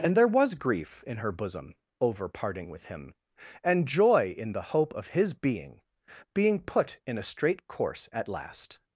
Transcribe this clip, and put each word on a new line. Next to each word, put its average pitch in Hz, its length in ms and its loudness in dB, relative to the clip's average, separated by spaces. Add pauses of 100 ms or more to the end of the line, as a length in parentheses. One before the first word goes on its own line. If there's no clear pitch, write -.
And 180 140 4
there 240 100 8
was 240 280 4
grief 110 500 -2
in 120 120 -6
her 107 140 -2
bosom 87 440 -8 (240)
over 101 280 0
parting 90 440 -6
with 80 140 -16
him, 71 280 -12 (500)
and 175 240 2
joy 147 480 4
in 110 180 -6
the 98 160 -6
hope 156 260 0
of - 180 -8
his 180 220 2
being 82 480 -4 (500)
being 202 300 2
put - 420 0
in 117 140 -4
a 98 100 -6
straight - 380 -2
course - 440 -4
at 113 160 -4
last. - 520 -10 (160)